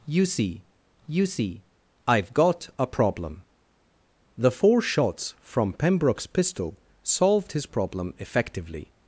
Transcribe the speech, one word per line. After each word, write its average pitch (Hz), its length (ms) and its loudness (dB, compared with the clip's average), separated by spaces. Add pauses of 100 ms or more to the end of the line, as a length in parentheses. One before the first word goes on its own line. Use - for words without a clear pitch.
"You 175 200 2
see 98 380 -2 (440)
you 175 200 0
see, 107 380 -4 (440)
I've 113 260 2
got 170 440 2
a 131 100 -2
problem" 92 580 -2 (920)
The 120 140 4
four 226 300 4
shots - 600 -2
from 104 320 -2
Pembroke's 160 540 0
pistol 104 500 -4 (260)
solved 196 500 0
his 147 140 -4
problem 92 520 -4
effectively. 82 760 -4 (160)